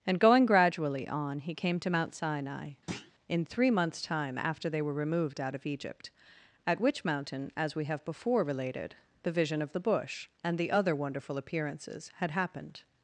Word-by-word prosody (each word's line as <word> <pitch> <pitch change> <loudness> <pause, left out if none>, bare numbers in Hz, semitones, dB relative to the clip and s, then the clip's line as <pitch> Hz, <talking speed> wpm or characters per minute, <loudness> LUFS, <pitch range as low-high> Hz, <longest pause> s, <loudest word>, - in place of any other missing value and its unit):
And 185 -1 +2
going 245 +5 +10
gradually 170 - +5
on, 145 0 -3
he 170 +4 -6
came 175 +2 0
to 185 - -3
Mount 165 -2 0
Sinai, 150 -2 -4 0.6
in 170 -1 +1
three 245 - +3
months' 175 -7 +1
time 150 -5 -2
after 160 +1 -2
they 155 -1 -1
were 150 -1 -2
removed 150 0 -1
out 135 0 -3
of 140 - -9
Egypt; 145 -2 -7 0.6
at 175 +2 +2
which 275 0 +2
mountain, 140 -3 -3
as 155 0 -2
we 155 - -1
have 150 -1 -4
before 215 - +1
related, 130 -4 -5 0.3
the 175 - -1
vision 160 -3 +1
of 145 - -6
the 185 - -3
bush, 205 +2 -1 0.2
and 170 0 -1
the 170 +1 -1
other 195 -5 +4
wonderful 140 0 -5
appearances, 145 +2 -6
had 175 -4 -2
happened. 185 -1 -4
155 Hz, 185 wpm, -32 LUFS, 145-175 Hz, 0.6 s, going